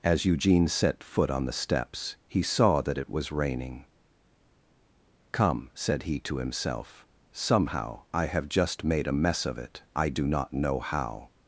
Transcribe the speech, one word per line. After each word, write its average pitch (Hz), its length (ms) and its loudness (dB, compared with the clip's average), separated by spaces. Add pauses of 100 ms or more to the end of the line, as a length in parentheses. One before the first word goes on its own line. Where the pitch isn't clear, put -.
As 85 220 2
Eugene 87 420 6
set - 360 0
foot 76 260 0
on 67 160 -2
the 64 80 -4
steps, - 640 -4 (100)
he 95 140 0
saw 87 400 4
that 69 160 -2
it 67 120 -6
was 76 220 -4
raining. 65 540 -4 (1500)
"Come," 67 440 2
said - 280 -2
he 76 180 -2
to - 160 -6
himself, 64 680 -6 (280)
"somehow 67 800 -2
I 82 140 0
have 76 220 -2
just - 340 0
made 78 240 2
a 69 60 0
mess 82 320 0
of 60 140 -4
it, - 240 -14 (120)
I 78 140 2
do 69 180 0
not 73 260 0
know 69 260 0
how. 62 520 -6 (160)